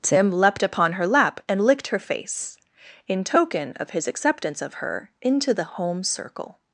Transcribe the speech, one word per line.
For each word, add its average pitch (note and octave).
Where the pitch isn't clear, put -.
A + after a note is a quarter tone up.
Tim G3
leapt F#3+
upon E3+
her F3+
lap A3+
and G3
licked C4+
her G3+
face, -
in F#3+
token A#3+
of -
his E3
acceptance -
of C#3
her -
into C4+
the E3
home F3
circle. -